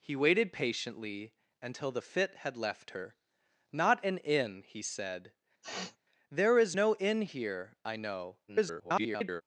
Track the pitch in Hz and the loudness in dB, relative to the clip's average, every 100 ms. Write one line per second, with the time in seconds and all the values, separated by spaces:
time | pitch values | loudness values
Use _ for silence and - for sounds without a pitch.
0 | - 139 147 185 208 - 123 113 123 110 | -6 4 4 6 2 0 -2 -2 -6 -6
1 | 107 101 110 _ _ _ 123 123 143 123 | -8 -8 -10 _ _ _ -10 -6 -4 -4
2 | - 180 190 - 147 120 107 98 - 95 | -2 0 0 -2 -8 -2 -4 -4 -10 -10
3 | 95 _ _ _ _ _ _ 143 180 240 | -10 _ _ _ _ _ _ 0 2 4
4 | 196 185 - 147 117 95 - 110 - - | 0 -2 2 2 2 -4 -12 -10 -8 -6
5 | 98 92 92 _ _ _ - - 185 _ | -6 -6 -10 _ _ _ -10 -8 -10 _
6 | _ _ _ 143 208 240 214 180 214 214 | _ _ _ 0 4 6 4 4 2 2
7 | 196 220 196 135 110 95 98 _ 113 110 | 2 0 -2 -4 -2 -4 -8 _ -8 -6
8 | 107 95 90 - - 202 196 85 - 185 | -4 -6 -8 -12 -2 -2 0 -4 0 2
9 | 208 107 185 - | 2 0 -2 -4